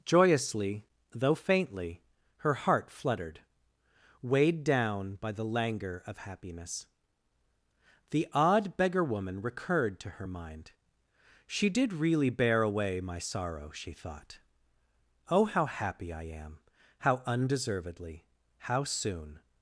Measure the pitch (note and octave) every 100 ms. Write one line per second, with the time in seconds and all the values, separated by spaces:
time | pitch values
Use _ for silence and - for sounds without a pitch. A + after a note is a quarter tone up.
0 | - E3+ F#3 D3 - A2 G2 G#2+ - _
1 | _ A#2+ C3+ D#3 - F#3+ F#3 G2 F2 E2+
2 | _ _ _ _ D3+ C3+ - C3+ - -
3 | C3+ G#2+ E2 - _ _ _ _ _ _
4 | _ _ B2 C3+ D3+ E3 D3 C3 A2+ G2+
5 | G2 G2 A2 G#2 A2 A#2 A#2 A2 F#2+ F2+
6 | - G2+ G2+ F#2 F#2 E2+ F2 - - _
7 | _ _ _ _ _ _ _ _ _ _
8 | _ D3 E3+ C#3+ D#3+ G#3 G3 - F#3 F3+
9 | D#3+ G#2 F#2+ F#2+ A#2 - - F3 A2+ F#2
10 | G#2 - F#2+ F2+ E2 D#2 D#2+ _ _ _
11 | _ _ _ _ _ - G#3 F#3 C4 D#3+
12 | D#3+ D#3+ C3+ A2+ A#2+ A2+ A2 G#2 G2+ F#2
13 | F#2 F2 - G#2 F2 D#2+ D2 - - D#2+
14 | F2 D2+ - - _ _ _ _ _ _
15 | _ _ - F3+ G#3+ F#3 D3 - G2+ -
16 | F2 D#2+ D#2+ D#2+ D#2 D#2+ _ _ _ _
17 | C#3+ B2+ B2+ A#2+ C3 C#3 A#2+ G2 E2+ E2
18 | E2+ D#2 _ _ _ _ - B2+ C#3 -
19 | A2 F2 D#2 D2 _ _